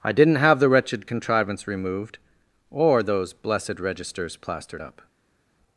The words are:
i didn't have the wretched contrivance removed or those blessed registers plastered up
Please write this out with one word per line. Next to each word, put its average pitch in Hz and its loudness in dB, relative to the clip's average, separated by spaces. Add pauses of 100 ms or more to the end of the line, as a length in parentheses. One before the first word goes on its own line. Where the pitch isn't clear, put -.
i 110 -2
didn't 151 6
have 143 4
the 139 4
wretched 127 2
contrivance 110 -4
removed 95 -6 (520)
or 143 2
those 98 -2
blessed 101 -6
registers 90 -6
plastered 80 -12
up 76 -16 (760)